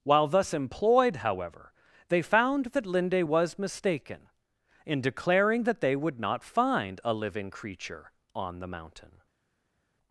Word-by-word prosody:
While 150 +2 +5
thus 190 +3 +2
employed, 225 - +3
however, 90 -2 -6 0.4
they 175 0 +3
found 250 - +3
that 260 0 -3
Linde 180 0 +1
was 165 +1 +1
mistaken 195 -4 -5 0.6
in 150 -3 -2
declaring 195 - +2
that 240 -1 0
they 130 - +2
would 150 -1 -3
not 100 -3 -3
find 235 - -1
a 115 -1 0
living 105 -2 -6
creature 95 0 -12 0.2
on 90 -2 -8
the 90 - -11
mountain. 80 -3 -15
165 Hz, 135 wpm, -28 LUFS, -, 0.6 s, While